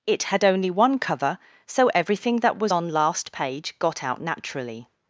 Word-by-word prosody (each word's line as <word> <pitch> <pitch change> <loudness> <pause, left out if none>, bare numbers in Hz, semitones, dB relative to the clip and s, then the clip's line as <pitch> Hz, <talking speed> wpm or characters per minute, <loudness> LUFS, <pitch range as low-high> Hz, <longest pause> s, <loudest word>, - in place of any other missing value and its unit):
It 430 -1 +1
had 195 +1 0
only 190 -1 +4
one 245 +8 +4
cover, - - -2 0.3
so 260 -2 +3
everything 205 +7 +1
that 235 -2 +2
was 215 -4 +1
on 170 -2 0
last 155 +2 0
page 140 +6 -6
got 165 -4 -1
out 125 -1 -3
naturally. 125 -7 -7
180 Hz, 175 wpm, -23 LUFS, 155-220 Hz, 0.3 s, only